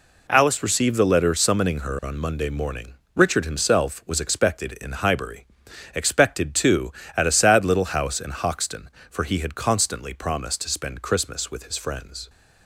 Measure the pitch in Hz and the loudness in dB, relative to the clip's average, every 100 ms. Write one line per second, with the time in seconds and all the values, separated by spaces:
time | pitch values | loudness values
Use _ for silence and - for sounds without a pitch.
0 | _ _ - 127 143 - 107 - 123 117 | _ _ 2 4 4 2 -2 2 2 4
1 | 95 90 85 82 - 101 95 76 67 69 | 4 6 4 2 2 2 2 -2 -4 -6
2 | 69 71 80 78 73 73 76 62 62 - | -6 -6 -4 -4 -4 -4 -4 -6 -14 -20
3 | _ - - - 78 76 - 104 69 - | _ 2 4 4 -2 -4 2 4 2 -4
4 | - 78 76 - 101 - 67 - - 67 | -6 -6 -4 0 0 0 -12 -10 -10 -2
5 | 98 69 60 53 _ _ - - - - | 0 0 -4 -14 _ _ -20 -20 -8 -4
6 | - - 139 - 78 - 139 85 64 - | -2 4 2 2 -4 2 4 4 0 -12
7 | - - 82 - 107 110 95 95 92 76 | -8 -2 2 4 6 6 4 2 2 -2
8 | 69 - 76 71 87 - - 53 - - | -2 -6 -8 -4 -4 -4 -6 -8 -16 -20
9 | - - - 90 78 - - 110 - 58 | -10 -6 -2 -2 -2 -2 0 0 0 -4
10 | 67 65 82 76 60 - - - 69 62 | -10 -8 -4 -4 -4 -8 -6 -6 -6 -10
11 | - - - - - 64 - - - 67 | -2 -2 -2 -8 -8 -10 -10 -8 -8 -8
12 | - - - _ _ _ | -12 -16 -16 _ _ _